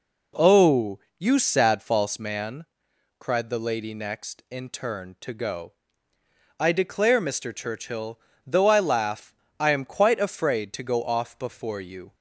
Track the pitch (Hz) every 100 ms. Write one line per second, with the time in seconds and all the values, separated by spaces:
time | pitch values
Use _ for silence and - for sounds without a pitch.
0 | _ _ _ - 170 202 175 131 107 98
1 | _ _ 196 269 - 139 113 104 - 110
2 | 104 - 107 104 107 135 165 _ _ _
3 | _ _ - 120 117 120 113 113 110 107
4 | 104 110 - - _ 127 127 - 123 101
5 | 92 95 - 110 113 87 87 _ _ _
6 | _ _ _ _ _ _ 160 170 185 -
7 | 220 247 156 - 123 104 123 110 - 117
8 | 110 117 _ _ - 170 202 214 175 120
9 | 107 107 - _ _ _ 151 143 131 -
10 | 208 240 202 - 156 117 104 - 127 120
11 | 117 117 120 _ 127 - 117 101 92 92
12 | 90 _